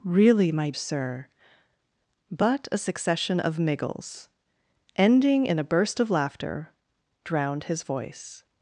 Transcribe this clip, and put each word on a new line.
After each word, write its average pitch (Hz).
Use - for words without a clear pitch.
Really, 196
my 151
sir" 131
But 226
a 202
succession 180
of 160
"Miggles," -
ending 262
in 165
a 147
burst 180
of 226
laughter, 151
drowned 147
his 165
voice. -